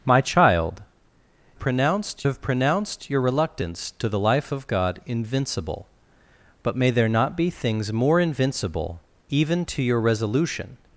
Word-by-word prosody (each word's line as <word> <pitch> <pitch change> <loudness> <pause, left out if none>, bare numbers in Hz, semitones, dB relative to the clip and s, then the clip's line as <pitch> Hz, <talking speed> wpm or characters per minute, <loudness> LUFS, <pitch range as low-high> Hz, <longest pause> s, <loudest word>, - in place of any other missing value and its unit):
'My 125 0 +6
child, 100 - +4 0.8
pronounced 140 +6 0
have 140 -2 0
pronounced 140 +12 -1
your 140 -1 +2
reluctance 130 - -2
to 115 - -1
the 105 -1 -2
life 135 +9 +2
of 135 -2 -6
God 90 -5 -1
invincible, 125 +3 -4 0.7
but - - -2
may 125 0 +4
there 120 -2 +3
not 115 - +1
be 170 +1 +1
things 110 -8 -3
more 135 +9 +3
invincible 105 - -1 0.3
even 165 +4 +1
to 140 - -3
your 120 -2 +2
resolution? 115 +3 -1
130 Hz, 135 wpm, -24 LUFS, 110-145 Hz, 0.8 s, My